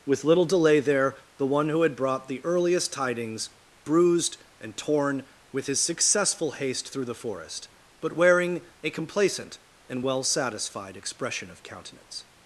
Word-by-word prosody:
With 135 -1 0
little 165 +4 +5
delay 160 -3 +5
there 135 -2 +2 0.2
the 140 - -1
one 145 +3 +1
who 160 +2 +2
had 160 -5 +2
brought 130 +1 -2
the 130 -2 -7
earliest 175 0 +1
tidings, 120 -5 -4 0.3
bruised 170 +2 +3 0.2
and 110 -1 -14
torn 140 -3 -1 0.3
with 135 +1 -5
his 135 -3 +1
successful 170 -1 +3
haste 130 -2 -4
through 135 0 -6
the 120 -1 -7
forest, - - -9 0.3
but 160 - -5
wearing 175 0 +4 0.2
a 155 - -2
complacent 160 +5 -2 0.3
and 125 0 -6
well 130 0 -1
satisfied 125 -4 -2
expression - - -6
of - - -21
countenance. - - -14
145 Hz, 155 wpm, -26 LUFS, 130-170 Hz, 0.3 s, little